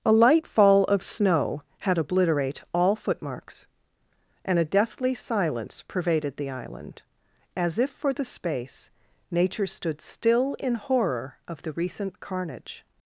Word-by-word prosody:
A 220 - +4
light 240 +9 +7
fall 200 -2 +7
of 200 -1 +1
snow 175 -9 +1 0.2
had 185 -3 +1
obliterate 160 -4 +1
all 180 +4 +4
footmarks; - - -6 0.8
and 185 -4 +1
a 170 - +3
deathly 220 - +1
silence 175 - -3
pervaded 160 -6 -1
the 145 -1 -4
island, 130 -2 -10 0.5
as 175 0 -1
if 255 +4 +2
for 285 -2 -1
the 275 +1 -4
space 135 - -6 0.4
Nature 185 +4 +1
stood 160 -5 -4
still 240 +4 +1
in 250 -3 -2
horror 205 - -1
of 165 -4 -9
the 160 - -5
recent 180 +4 -4
carnage. 185 -7 -7
185 Hz, 140 wpm, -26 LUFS, 160-220 Hz, 0.8 s, light